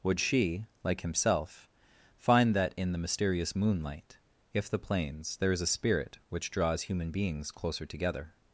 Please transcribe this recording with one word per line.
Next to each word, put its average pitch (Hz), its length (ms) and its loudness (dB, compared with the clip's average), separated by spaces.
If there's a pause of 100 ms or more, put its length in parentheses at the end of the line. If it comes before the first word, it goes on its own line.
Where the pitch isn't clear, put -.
Would 185 160 2
she, 104 460 0 (180)
like 90 180 0
himself, - 680 0 (480)
find 120 380 4
that 95 200 2
in 92 160 -2
the 87 60 0
mysterious 85 580 0
moonlight 85 640 -2 (340)
if - 180 -2
the 104 100 -2
plains 78 580 -4
there 95 140 2
is 90 100 0
a 85 60 0
spirit 87 500 0 (120)
which - 200 -6
draws 82 340 0
human 85 280 -2
beings 80 400 -2
closer 82 340 -6
together? 78 480 -4 (200)